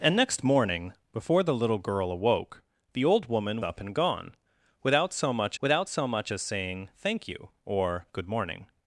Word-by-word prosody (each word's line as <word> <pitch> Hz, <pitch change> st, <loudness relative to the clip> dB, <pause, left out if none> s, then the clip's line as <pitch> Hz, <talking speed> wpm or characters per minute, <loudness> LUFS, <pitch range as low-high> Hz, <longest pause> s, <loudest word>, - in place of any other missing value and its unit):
And 155 Hz, +4 st, +6 dB
next 255 Hz, -, +3 dB
morning, 100 Hz, -10 st, +3 dB, 0.2 s
before 165 Hz, -, +3 dB
the 160 Hz, -5 st, +2 dB
little 115 Hz, -3 st, +1 dB
girl 95 Hz, -2 st, -2 dB
awoke, 100 Hz, +7 st, 0 dB, 0.3 s
the 130 Hz, -, 0 dB
old 210 Hz, +7 st, +5 dB
woman 110 Hz, -1 st, -1 dB
up -, -, -5 dB
and 100 Hz, -1 st, -9 dB
gone, -, -, 0 dB, 0.5 s
without 145 Hz, +7 st, +4 dB
so 150 Hz, -6 st, 0 dB
much 105 Hz, -4 st, -2 dB
without 150 Hz, +7 st, +3 dB
so 135 Hz, -, -1 dB
much 110 Hz, -3 st, -2 dB
as 100 Hz, -, -3 dB
saying 95 Hz, -1 st, -4 dB
"Thank 205 Hz, +3 st, -2 dB
you," -, -, -10 dB
or 90 Hz, -3 st, -2 dB
"Good 95 Hz, -1 st, -7 dB
morning." 110 Hz, -6 st, -4 dB
115 Hz, 185 wpm, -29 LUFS, 95-145 Hz, 0.5 s, And